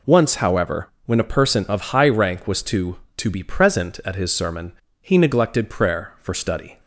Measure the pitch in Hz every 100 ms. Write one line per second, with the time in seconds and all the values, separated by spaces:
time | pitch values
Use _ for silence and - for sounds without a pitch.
0 | - 175 156 - 101 90 85 80 - _
1 | - 117 110 - 135 113 92 104 - 131
2 | 147 110 98 90 - 95 - 104 90 90
3 | - - 110 95 - - 196 190 87 -
4 | - 92 90 - 85 82 85 - _ _
5 | - 185 160 120 113 123 110 - 98 85
6 | 92 _ - 90 - 80 - -